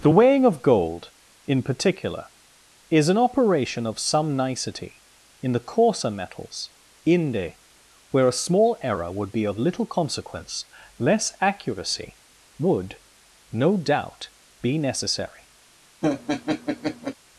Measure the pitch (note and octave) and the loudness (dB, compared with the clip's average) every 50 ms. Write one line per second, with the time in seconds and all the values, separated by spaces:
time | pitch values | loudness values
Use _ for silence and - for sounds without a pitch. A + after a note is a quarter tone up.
0 | - D3 D#3 G3+ A#3+ C4 C#4 C#4 B3+ A#3+ E3+ C3+ - C#3+ A#2+ G2+ E2+ D#2+ E2 F2 | 6 6 6 8 8 8 6 6 4 4 2 4 4 4 4 4 4 -2 -4 -8
1 | - - _ _ _ _ - _ _ - C#3 C3 A#2 - C3 - - G3 F3+ - | -14 -18 _ _ _ _ -20 _ _ -2 -2 0 0 -2 -6 0 0 -2 0 0
2 | - G2 F2 E2+ - - _ _ _ _ _ _ _ _ _ _ _ _ D#3+ D#3 | -6 -8 -8 -8 -12 -16 _ _ _ _ _ _ _ _ _ _ _ _ 2 4
3 | D3 D#3 F#3 A3 B3 A#3+ - C#4 B3 G#3 F3+ D3 A#2+ - - B2 A#2 A2+ G#2 - | 4 4 4 2 2 2 2 2 4 4 4 2 0 -2 -4 -4 -4 -4 -4 -4
4 | - - - D3+ D#3 D#3 C#3+ C3 C3 C3 B2+ - - A2 G2+ - - F2+ - - | -4 0 0 0 0 0 0 0 -2 -2 -4 -6 -6 -8 -8 -10 -14 -14 -16 -20
5 | _ _ _ _ _ _ _ _ - C3 A#2+ A#2 - - - A3+ A3+ A#3 G3+ - | _ _ _ _ _ _ _ _ -2 -2 -2 -2 -2 -2 2 4 4 4 2 0
6 | - A#2+ G#2 G2 F2+ - - - - - - - - - _ _ _ _ _ _ | -4 -4 -4 -4 -8 -10 -12 -16 -16 -14 -12 -14 -14 -14 _ _ _ _ _ _
7 | _ D#3 F3 F3+ D#3+ C#3+ A2+ G2+ F2+ D#2 - - _ _ _ _ _ _ _ _ | _ 2 2 4 2 -2 -2 -4 -6 -6 -10 -16 _ _ _ _ _ _ _ _
8 | _ _ - C3+ B2+ B2+ B2 - - - F3 G3 A3 A#3 A#3 - - C3 G#2 E2+ | _ _ 2 4 4 4 2 0 -2 0 4 4 4 4 2 -2 -2 -2 -2 -2
9 | E2+ F2 F#2 G2+ G#2 G2 - A2+ G#2+ G#2 G2 G#2+ B2 E3+ F3+ - A3+ - - F#3 | -2 -6 -4 -6 -6 -4 -2 -2 -2 0 -2 0 -2 -2 -2 -2 -6 -2 -2 -2
10 | E3 C#3+ - - - - - E2+ E2 - - - - _ - - - - - - | -2 -2 -4 -8 -10 -10 -14 -14 -12 -12 -12 -12 -12 _ -20 -20 -20 -20 -8 -2
11 | A2+ C#3+ G#3 G#3+ - - - - F#3 G3 G3 - - C3+ G#2 F#2 E2+ - - - | 0 0 2 0 -2 -6 -4 0 0 0 0 -2 -8 -8 -8 -6 -6 -6 -6 -8
12 | - - - _ _ _ _ _ _ _ _ - C#3 F#3+ D#3+ G2 F#2 F#2+ - - | -8 -16 -18 _ _ _ _ _ _ _ _ -2 0 0 0 0 -2 -6 -14 -18
13 | _ _ _ _ _ _ _ _ _ _ - A2 C3 E3+ G#3+ F#3+ C#3+ C#3+ D3 B2+ | _ _ _ _ _ _ _ _ _ _ -4 0 2 2 2 2 0 0 0 0
14 | - - - - - - _ _ _ _ _ _ - A#2+ C#3 D#3+ D3 C3 A#2+ - | -2 -8 -14 -16 -18 -18 _ _ _ _ _ _ -2 -2 0 0 -2 -2 -4 -4
15 | - G2 - - F#2 - - - - _ _ _ _ _ _ _ _ _ _ _ | -4 -4 -4 -4 -6 -10 -12 -20 -20 _ _ _ _ _ _ _ _ _ _ _
16 | - D#4 C#4 C4+ - - D4 C#4 - D4 D4 - - D4 D4 - - D4+ - - | -2 -2 -2 -2 -4 -6 -6 -6 -4 -6 -6 -4 -4 -8 -8 -6 -6 -8 -8 -6
17 | - C#4 C4 _ _ _ _ | -10 -10 -10 _ _ _ _